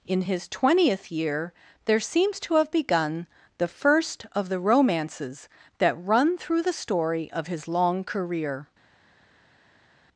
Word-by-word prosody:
In 185 Hz, +1 st, 0 dB
his 185 Hz, -1 st, -3 dB
twentieth 270 Hz, -, +2 dB
year 160 Hz, +1 st, -3 dB, 0.3 s
there 220 Hz, 0 st, +3 dB
seems 360 Hz, -, 0 dB
to 330 Hz, -, -2 dB
have 310 Hz, -1 st, +4 dB
begun 170 Hz, -, 0 dB, 0.3 s
the 175 Hz, -, 0 dB
first 290 Hz, -, +1 dB
of 205 Hz, -1 st, -2 dB
the 190 Hz, 0 st, -3 dB
romances 165 Hz, -, +1 dB, 0.3 s
that 175 Hz, -, +1 dB
run 255 Hz, -, +3 dB
through 330 Hz, -1 st, -1 dB
the 360 Hz, +1 st, 0 dB
story 165 Hz, -, -2 dB
of 165 Hz, -2 st, -5 dB
his 170 Hz, -3 st, -7 dB
long 180 Hz, +2 st, 0 dB
career. 160 Hz, -9 st, -5 dB
185 Hz, 135 wpm, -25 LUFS, 165-270 Hz, 0.3 s, have